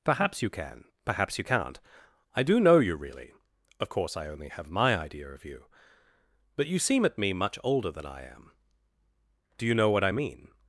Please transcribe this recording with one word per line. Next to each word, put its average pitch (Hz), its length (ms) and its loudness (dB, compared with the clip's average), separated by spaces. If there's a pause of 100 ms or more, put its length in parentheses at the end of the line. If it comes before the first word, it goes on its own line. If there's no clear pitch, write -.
"Perhaps 196 380 0
you 110 80 -2
can 69 360 -10 (200)
perhaps 104 320 -2
you 101 60 -6
can't. 80 360 -2 (560)
I 131 80 2
do 190 160 4
know 170 200 8
you 90 160 2
really, 67 380 -12 (460)
of - 100 -4
course 87 260 -2
I 78 120 -6
only 73 220 -10
have 78 200 -12
my 107 280 2
idea 76 320 -8
of 69 140 -16
you. 67 220 -14 (880)
But 147 120 -2
you 175 120 -2
seem 262 260 2
at - 120 0
me 101 160 0
much 92 300 -2
older 123 280 0
than 73 140 -10
I 67 180 -14
am. 60 280 -20 (1040)
Do 113 80 -6
you 117 100 2
know 110 140 4
what 104 140 2
I 95 80 2
mean? 92 400 -6 (180)